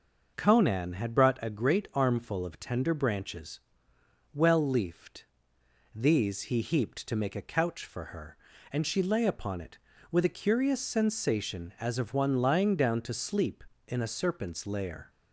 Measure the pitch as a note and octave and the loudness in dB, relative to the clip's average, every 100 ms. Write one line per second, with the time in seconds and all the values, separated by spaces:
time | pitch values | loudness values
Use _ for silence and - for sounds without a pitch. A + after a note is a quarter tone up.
0 | _ _ _ - G3+ A#3 D#3+ F#2+ F2 F2+ | _ _ _ 0 6 6 6 2 -2 -4
1 | A2+ A#2 C3 C3 A2+ G#2 B2+ F#3+ - C#3+ | 0 6 6 4 -6 0 2 2 0 0
2 | C3 A#2+ - G2 F2+ - - B2 C#3+ D#3 | 2 2 -2 -4 -4 -8 -4 -2 0 0
3 | C3 G2+ F#2+ E2+ D#2 - _ _ _ _ | 0 0 -4 -10 -12 -18 _ _ _ _
4 | _ _ _ C#3 E3 E3 C#3+ B2+ F2+ - | _ _ _ 2 4 4 4 0 0 -8
5 | - - _ _ _ _ _ _ _ A2 | -20 -20 _ _ _ _ _ _ _ 0
6 | C3 D#3+ G2+ F#2+ - A#2+ - D#3+ G#2 - | 2 4 2 -2 -2 -2 0 0 0 -6
7 | - A2 G#2 G#2+ - - E3+ - - - | -4 -2 -2 -4 -4 -2 -2 -4 -12 -12
8 | E2 E2 D2 - _ - - D3 D#3+ G3 | -10 -12 -14 -18 _ -20 -8 -4 -2 -2
9 | F#3 A3 A3+ - - F2+ D#2 - _ _ | 0 0 0 -2 -6 -6 -10 -18 _ _
10 | - E3+ E3+ - G3+ A#3 C4+ C4+ - A3+ | -2 0 0 0 0 2 2 -2 -2 0
11 | G#3+ - - G#2+ - F#2 F2 - A#2 A#2 | 0 0 0 0 -2 -8 -10 -6 -4 -2
12 | A2 C3+ C#3 C3 B2+ E3 G3+ F3+ B2+ A#2 | -2 0 0 2 2 2 2 2 2 0
13 | - A#2 - G#3 C3+ - - _ - B2 | -4 -8 -4 -2 -2 -4 -20 _ -6 -4
14 | A2+ - F3+ - F#2 E2+ G2+ G2+ F#2+ D#2 | -4 -2 -4 -2 -8 -6 -6 -4 -4 -8
15 | - _ _ | -16 _ _